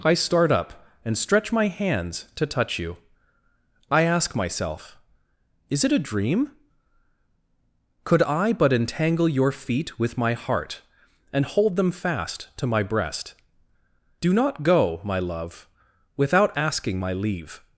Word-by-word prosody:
I 160 +2 +6
start 170 -1 +3
up - - +1 0.3
and 110 0 -1
stretch 205 - +2
my 220 -2 +3
hands 165 - -3
to - - -2
touch - - -1
you. 85 0 -7 0.9
I 155 +2 +6
ask 170 +1 +2
myself, - - -4 0.7
"Is - - +1
it 270 - +3
a 285 - +2
dream?" 165 - -1 1.5
Could 170 0 +5
I 160 +10 +1
but 145 - +4
entangle 160 +8 +2
your 135 -2 +2
feet 135 +1 -5
with 115 +1 -2
my 120 -1 +1
heart 120 - -4 0.5
and 140 0 +1
hold 205 +6 +2
them 185 -2 +2
fast 175 0 -5
to 140 - -3
my 110 -4 +1
breast! 105 +1 -3 0.9
Do 175 +2 +3
not 240 - +1
go, 150 - +3
my 95 -2 -2
love, 85 -2 -7 0.5
without 180 +7 +4
asking 140 -10 -1
my 95 0 -3
leave. 95 -5 -5
145 Hz, 140 wpm, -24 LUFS, 110-175 Hz, 1.5 s, I